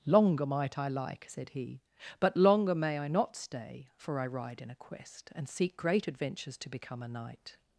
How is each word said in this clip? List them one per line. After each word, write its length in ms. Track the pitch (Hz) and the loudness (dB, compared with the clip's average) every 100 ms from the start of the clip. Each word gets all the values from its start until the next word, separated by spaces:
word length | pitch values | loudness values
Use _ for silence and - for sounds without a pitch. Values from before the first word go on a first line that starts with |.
"Longer 400 | 143 196 208 147 | 6 6 6 4
might 320 | 143 139 139 - | 0 0 -2 -2
I 100 | 139 | -2
like," 400 | 135 131 - - | -2 -4 -8 -12
said 200 | - 131 | -12 -10
he, 320 | 139 120 131 _ _ - - | -8 -8 -12 _ _ -20 2
"but 160 | 190 | 2
longer 380 | 170 190 208 196 | 8 8 8 4
may 240 | 165 156 147 | 2 0 -2
I 100 | 143 | 0
not 280 | 175 - | 0 0
stay, 540 | - - 127 110 123 135 _ | -6 -10 -10 -10 -14 -16 _
for 220 | - 139 | -6 -4
I 60 | 127 | -4
ride 340 | 127 120 120 | -6 -8 -10
in 80 | 117 | -14
a 40 | |
quest 560 | 127 - - - - - | -14 -14 -16 -14 -20 -14
and 120 | - 139 | -10 -10
seek 300 | - 185 - | -2 -2 0
great 320 | 170 208 190 | 0 0 -2
adventures 500 | 131 139 101 - - | -6 -6 -6 -12 -12
to 120 | 135 | -12
become 340 | 127 - 123 | -12 -10 -10
a 40 | 120 | -10
knight." 500 | 120 117 - - - _ | -10 -12 -14 -20 -20 _